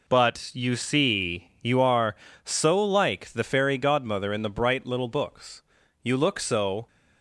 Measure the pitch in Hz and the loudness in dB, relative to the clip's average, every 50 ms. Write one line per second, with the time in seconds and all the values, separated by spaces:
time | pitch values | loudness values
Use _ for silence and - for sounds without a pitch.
0 | _ _ 127 127 120 117 - - - - - 127 123 123 123 117 - - - 147 | _ _ 4 6 6 4 2 -4 -16 -12 -8 -4 -2 -2 -2 -2 -2 0 0 2
1 | 143 127 107 98 92 85 85 87 - _ _ _ - 120 127 127 131 127 123 117 | 2 2 0 0 -2 -4 -6 -8 -10 _ _ _ -2 0 2 2 4 4 4 2
2 | 113 107 101 - - - - - _ - - - - 156 175 196 214 202 190 202 | 0 0 -4 -8 -20 -20 -20 -20 _ -6 -4 0 2 2 2 2 2 2 2 2
3 | 190 143 101 - - - - 113 110 - - 135 135 139 139 127 131 143 147 147 | 2 2 0 -4 -8 -8 -6 -6 -4 0 0 0 2 2 0 0 0 0 0 0
4 | 131 110 104 98 98 101 104 104 110 107 101 113 117 123 127 131 - 127 123 127 | 0 -2 -2 -2 -2 -2 -2 -2 -4 -4 -2 0 0 0 0 0 -2 -6 -4 -4
5 | 127 117 110 143 117 - _ - - - - - _ _ _ _ _ _ _ _ | -4 -4 -4 -4 -4 -4 _ -18 -20 -20 -20 -20 _ _ _ _ _ _ _ _
6 | _ 117 127 131 151 190 196 - - - 123 107 101 98 95 107 117 _ _ _ | _ -2 0 2 2 0 0 -4 -4 -2 0 0 0 0 -2 -6 -8 _ _ _
7 | _ _ _ _ | _ _ _ _